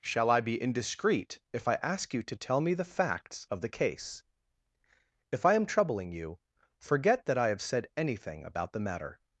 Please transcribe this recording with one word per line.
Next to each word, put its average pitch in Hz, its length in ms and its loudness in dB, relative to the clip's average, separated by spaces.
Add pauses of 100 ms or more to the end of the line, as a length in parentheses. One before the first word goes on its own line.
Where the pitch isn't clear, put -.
Shall 117 280 2
I 120 120 6
be 113 200 -2
indiscreet 123 760 0 (140)
if - 140 -2
I 120 80 4
ask - 380 -4
you 117 100 -2
to - 120 -8
tell 127 240 0
me 165 140 2
the 175 100 -2
facts - 680 -2
of 98 120 -4
the 110 80 -4
case? - 540 -4 (1080)
If 135 140 -2
I 185 80 8
am 220 120 4
troubling 101 460 0
you, 82 280 -8 (400)
forget 151 460 2
that 131 120 2
I 120 100 4
have 101 140 0
said - 340 -2
anything 104 480 -4
about 85 300 -6
the 110 60 -6
matter. 87 420 -6 (180)